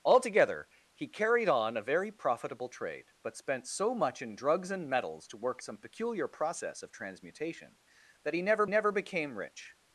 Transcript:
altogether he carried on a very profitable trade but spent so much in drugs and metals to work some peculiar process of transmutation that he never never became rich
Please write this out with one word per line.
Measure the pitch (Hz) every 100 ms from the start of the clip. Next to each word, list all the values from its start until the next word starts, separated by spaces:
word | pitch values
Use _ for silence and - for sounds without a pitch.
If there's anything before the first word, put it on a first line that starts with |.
altogether | 147 247 247 196 127 78 - _ _
he | _ 147
carried | - 220 240 208
on | 131 110 117
a |
very | 107 160 208
profitable | 208 139 117 147 135 127
trade | - 95 69 - _
but | 113 -
spent | - 131 -
so | - 208
much | 240 143 -
in | 120
drugs | 101 131 175 185
and | 190 151
metals | 131 92 80 -
to | 120
work | 123 123
some | - 107
peculiar | 117 - 233 214 127
process | - 156 170 87 -
of | 92
transmutation | - 101 92 87 - 160 156 69 _ _ _ - _
that | 151
he | 165
never | 185 214 202
never | 208 208
became | 202 - 175 147 110
rich | 78 - - - _